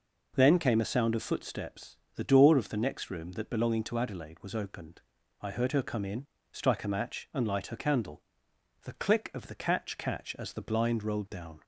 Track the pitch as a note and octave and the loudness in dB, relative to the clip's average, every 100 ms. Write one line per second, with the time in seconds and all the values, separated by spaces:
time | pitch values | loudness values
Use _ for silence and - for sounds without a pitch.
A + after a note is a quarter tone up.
0 | _ _ _ - C3+ F3 C3+ A2+ G#2 B2+ | _ _ _ 4 6 6 4 2 2 2
1 | A2+ A2 - - - - E2 - - - | 2 0 -2 -6 -4 -8 -8 -10 -20 -20
2 | _ - G#2+ C3+ C#3+ D3 - G#2+ A#2+ - | _ -8 6 10 10 8 2 -2 -2 -4
3 | - F2 E2 G2 - A2+ A#2 A2+ G#2+ A#2 | -8 -6 -6 -6 -4 -2 0 0 -2 -4
4 | A#2+ F#2+ D#2 D#2+ G2 G#2+ G2+ - D#2+ - | -4 -6 -10 -12 -8 -6 -6 -10 -14 -16
5 | _ _ _ _ G#2 G2 B2 C#3+ - A2 | _ _ _ _ -8 -2 0 0 -2 -4
6 | G2 G#2+ C#3+ _ _ - C3+ A2 G#2 G2+ | -4 -6 -8 _ _ -2 0 0 -2 -4
7 | A#2 - - C#3+ A2+ G2+ - G#2+ D3 C#3 | -4 -8 -6 -2 0 -2 -4 -4 0 0
8 | F#2+ D2+ _ _ _ _ _ _ - - | -2 -10 _ _ _ _ _ _ -16 -6
9 | - G#3+ - C3 - - - F3 - - | 0 0 0 -10 -10 -8 -2 -2 -4 -6
10 | - G2 - - A2 - G2 A2 A#2 A#2 | -4 -6 -8 -10 -8 -8 -2 0 2 0
11 | G#2+ G#2 G2+ F#2 E2 D#2+ | 0 -4 -4 -10 -10 -14